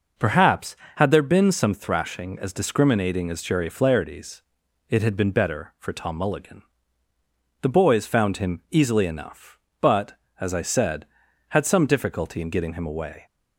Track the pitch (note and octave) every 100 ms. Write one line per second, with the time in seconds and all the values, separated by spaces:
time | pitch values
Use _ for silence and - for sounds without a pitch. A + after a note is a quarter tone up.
0 | _ _ A2+ C3+ F3+ F#2+ - - - -
1 | C#3+ D#3 C3+ F3+ G3 F3+ A2 G2 - E2+
2 | D#2+ - F2+ - G2 - G2 - C#3+ G#2+
3 | F#2 F2+ F2 E2+ - F#2 E2 - C3 A#2+
4 | D#2 D2+ - - _ _ _ _ _ A2+
5 | A2 G2 G2+ G2 F#2 D2+ - _ - -
6 | F2+ E2 G2 D#2+ - F#2+ _ _ _ _
7 | _ _ _ _ _ _ C3 D3 F3+ A2+
8 | - A#2 G#2 F#2 F#2 F2 _ D#3+ C3 A2
9 | F2+ D#2 - - - _ _ _ D3+ G#2
10 | G2+ _ _ _ F#2 F2+ E2 - F#2+ D#2
11 | - _ _ _ _ D3+ C#3+ F#3+ C#3+ C#3+
12 | G2 - D#2+ E2+ E2 F#2 E2 E2 E2 D#2
13 | D#2 - _ _ _